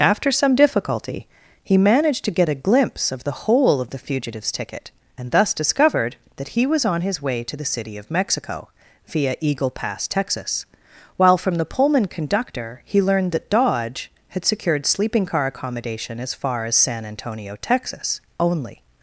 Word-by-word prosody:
After 220 +7 +4
some 270 0 +4
difficulty 285 +1 +1 0.4
he 195 - +3
managed 250 +9 +4
to - - -3
get 175 -3 +4
a 150 - 0
glimpse 215 - +2
of 130 -1 -8
the 145 -2 -6
whole 235 - +4
of 125 -2 -6
the 135 - -8
fugitive's 120 -5 -4
ticket - - -8 0.3
and 125 -1 -9
thus 210 - +5
discovered 155 - +2 0.2
that 135 - -9
he 240 +2 +3
was 305 0 +1
on 170 -1 +1
his 185 -3 -2
way 130 -4 -2
to 120 - -7
the 150 - -8
City 115 -7 -4
of 105 0 -13
Mexico, 185 +4 -2 0.4
via 140 -6 -1
Eagle 145 -4 -1
Pass, - - -5
Texas, 195 0 -2 0.5
while 185 0 +7
from 180 0 -2
the 165 - 0
Pullman 270 - +2
conductor 150 - -4
he 200 -1 +3
learned 190 -2 +1
that 160 - -4
Dodge 170 - +1 0.2
had 185 -1 -7
secured 165 -9 +1
sleeping 215 0 +2
car 145 -6 0
accommodation 120 -3 -6
as 125 0 -4
far 125 -4 -4
as 115 +1 +2
San 115 -3 +4
Antonio, 105 -1 -9
Texas, 250 +1 -1 0.2
only. 170 -7 -2
160 Hz, 175 wpm, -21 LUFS, 125-205 Hz, 0.5 s, while